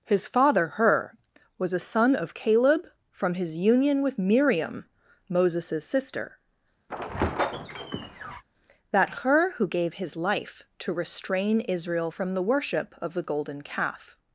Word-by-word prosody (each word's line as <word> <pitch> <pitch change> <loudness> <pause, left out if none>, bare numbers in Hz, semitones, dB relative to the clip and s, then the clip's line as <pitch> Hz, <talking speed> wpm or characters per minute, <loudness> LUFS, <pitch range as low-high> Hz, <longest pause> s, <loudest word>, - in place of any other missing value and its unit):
His 200 -3 +2
father 255 - +4
Hur 220 0 +3 0.4
was 185 -1 -2
a 180 - +1
son 230 +8 +4
of - - -5
Caleb 265 +10 +3 0.2
from 180 -2 -2
his 170 -3 -4
union 255 +9 +4
with 270 -2 -1
Miriam, 230 +9 +2 0.4
Moses' 170 -3 +1
sister, 265 - -2 2.5
that - - +2
Hur 310 +8 +4
who 210 - -1
gave 170 -1 -2
his 180 -5 -6
life 190 +5 -3 0.2
to 190 - -4
restrain 190 +5 -1
Israel 170 -5 -2
from 185 +3 -5
the 185 - -1
worship 235 - -1
of 170 -2 -7
the 175 - -3
Golden 150 -2 -5
Calf. - - -5
190 Hz, 130 wpm, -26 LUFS, 170-250 Hz, 2.5 s, father